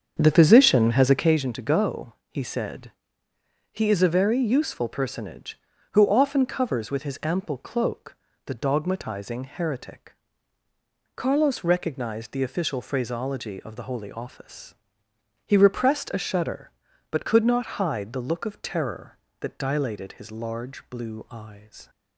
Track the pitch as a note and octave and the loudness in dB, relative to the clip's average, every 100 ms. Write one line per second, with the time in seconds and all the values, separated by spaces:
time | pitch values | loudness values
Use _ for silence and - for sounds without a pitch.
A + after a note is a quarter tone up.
0 | _ - D3+ D3 D#3 A#3 C4 B2+ A2+ A#2 | _ 2 4 6 10 10 10 4 4 4
1 | B2+ C3+ E3 D#3 C3 A#2 A2+ E3 G3 - | 4 4 4 2 0 -6 -2 0 0 -4
2 | B2 _ _ - B2 B2+ G#2 C#2 A#2+ _ | -10 _ _ -8 -6 -6 -6 -8 -16 _
3 | _ _ _ _ _ _ _ - A3 F#3 | _ _ _ _ _ _ _ -2 2 4
4 | F3+ F3 G3+ B3 A3+ C4+ - - A#2 - | 4 4 2 2 2 2 0 -4 -6 -2
5 | C3 - G2+ C2+ - - _ _ _ G#3 | -4 -4 -10 -10 -16 -20 _ _ _ 4
6 | G#3 A3 C#4 C#4 C4 - B3 B2 A2 C#3 | 4 4 2 0 -2 -2 -2 -2 -2 -4
7 | D3 C3 D3+ F3+ - C3+ - A#3+ F#3+ - | -4 -6 -2 -2 -4 -10 -4 -2 -2 -4
8 | - _ _ _ - B2 C#3 D3 D#3 F#3 | -16 _ _ _ -10 -4 0 0 0 -4
9 | - G2+ G2+ A#2+ C3+ - E3 C3 - - | -6 -8 -6 -8 -8 -6 -4 -4 -10 -18
10 | - _ _ _ _ _ _ _ _ _ | -20 _ _ _ _ _ _ _ _ _
11 | _ - C4 C#4+ D4+ - E3+ F3 E3+ C3 | _ -4 0 2 2 0 0 2 0 -4
12 | A#2 G#2+ A2+ C#3 B2+ - - C3 - C3+ | -6 -6 -6 -4 -2 -2 -4 -6 -4 -4
13 | A#2 A#2+ C3 C3 A2+ F#2+ A2 A2 A#2 B2 | -2 -4 -4 -6 -6 -8 -10 -10 -8 -8
14 | G#2 A2+ B2 - - - - _ _ _ | -8 -10 -12 -14 -20 -20 -20 _ _ _
15 | _ _ _ _ _ G3+ G3 G3 A#3+ G#3 | _ _ _ _ _ 6 6 6 0 0
16 | - G3 - F3+ C#3+ - - _ _ _ | -4 -6 -4 -2 -2 -6 -14 _ _ _
17 | _ D#3 - A3+ A3+ A#3+ A#3 - F3+ A#2 | _ -6 2 2 4 0 -4 -4 -2 -2
18 | G#2 B2+ B2 E3+ A2 - - F3 C3 - | -4 -6 -4 -4 -6 -10 -6 -4 -4 -6
19 | - _ _ _ C#3 _ C3+ D3+ C3 G2+ | -12 _ _ _ -10 _ -2 -2 -2 -4
20 | G2 - G#2 A2 A2+ A2+ B2+ C3+ _ A#2+ | -10 -12 -12 -8 -6 -6 -8 -12 _ -8
21 | A#2 A2 - A2+ G#2+ G#2 G2 - - _ | -8 -8 -12 -14 -14 -18 -20 -20 -20 _
22 | _ | _